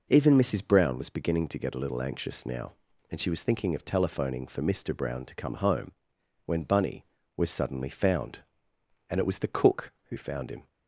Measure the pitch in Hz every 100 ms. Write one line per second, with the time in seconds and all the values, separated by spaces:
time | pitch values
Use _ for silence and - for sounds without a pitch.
0 | _ 147 147 139 123 101 - 98 78 64
1 | 67 80 85 82 80 69 65 65 69 62
2 | 65 - - - 62 62 50 _ _ _
3 | _ 85 95 82 - 113 95 76 - 95
4 | 90 - 67 64 64 - 78 98 - 69
5 | 64 62 64 - 67 57 101 67 - _
6 | _ _ _ _ - 82 76 101 87 -
7 | _ _ _ - 87 - 67 67 65 -
8 | 95 85 57 - _ _ _ _ _ _
9 | _ 92 - 95 - - - - - _
10 | _ 117 - 71 64 60 - _